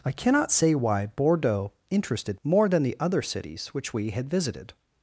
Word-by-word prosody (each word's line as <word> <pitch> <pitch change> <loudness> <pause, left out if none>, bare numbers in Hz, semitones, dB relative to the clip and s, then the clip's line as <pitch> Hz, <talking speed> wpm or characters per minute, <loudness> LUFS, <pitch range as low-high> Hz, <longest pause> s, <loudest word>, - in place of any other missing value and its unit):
I 130 - -2
cannot 250 - +2
say 160 -1 +6
why 110 -8 0
Bordeaux 110 - 0 0.2
interested 120 - -2
more 200 +8 +4
than 175 -6 +3
the 125 - -2
other 175 +5 0
cities - - -7
which 135 -4 -7
we 110 -1 -3
had 125 +5 -6
visited. 185 -1 -3
140 Hz, 180 wpm, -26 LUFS, 110-175 Hz, 0.2 s, say